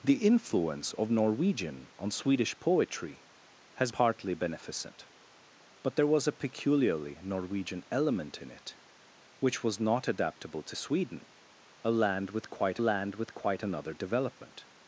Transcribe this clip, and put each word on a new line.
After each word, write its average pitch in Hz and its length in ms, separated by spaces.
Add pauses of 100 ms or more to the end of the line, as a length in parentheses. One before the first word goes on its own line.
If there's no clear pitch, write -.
The 139 120
influence 95 760
of 110 180
Norwegian 110 760 (100)
on 101 100
Swedish 123 500
poetry 110 640 (520)
has 123 160
partly 110 460
beneficent, - 720 (760)
but 131 140
there 147 100
was 151 220
a 147 40
peculiarly 101 880
Norwegian 95 680
element 117 500
in 65 120
it, - 240 (640)
which 127 240
was 107 160
not 113 280
adaptable 82 540
to - 140
Sweden, 135 520 (560)
a 113 80
land 98 420
with 107 180
quite 98 320
land 101 400
with 110 180
quite 101 320
another 78 300
development. - 720 (220)